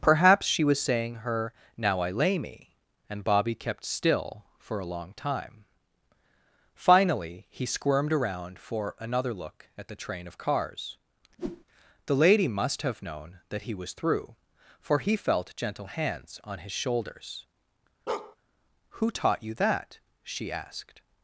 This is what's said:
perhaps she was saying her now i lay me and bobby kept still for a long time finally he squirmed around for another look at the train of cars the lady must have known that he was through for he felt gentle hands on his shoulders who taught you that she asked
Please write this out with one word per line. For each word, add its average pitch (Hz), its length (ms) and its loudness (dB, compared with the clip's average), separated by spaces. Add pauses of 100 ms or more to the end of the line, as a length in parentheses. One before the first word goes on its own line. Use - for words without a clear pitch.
perhaps 175 460 8
she - 160 2
was 143 180 4
saying 117 360 0
her 113 360 -4 (240)
now 101 220 2
i 90 100 2
lay 156 300 2
me 73 340 -10 (340)
and 104 160 -8
bobby 104 300 4
kept - 320 -6
still 110 600 -2 (100)
for - 220 -6
a 90 120 -4
long 87 220 -6
time 107 520 -6 (1080)
finally 123 760 4
he 127 160 -4
squirmed 143 440 0
around 92 460 -2
for 107 400 -4
another 123 340 -4
look 87 460 -10
at 104 120 -14
the 107 60 -10
train 87 300 -8
of - 140 -14
cars - 580 -4 (1080)
the 143 100 2
lady 175 320 6
must 107 340 -2
have 127 200 -4
known 85 480 -10
that 104 120 -4
he 107 140 -6
was 90 160 -8
through 151 420 -2 (460)
for - 180 2
he 208 180 2
felt 92 380 -2
gentle 104 320 -6
hands 101 560 -6
on 101 160 -8
his 95 140 -12
shoulders - 760 -4 (1500)
who 226 140 0
taught - 320 0
you 110 100 -6
that 190 460 -2 (240)
she - 280 -8
asked - 500 -12 (220)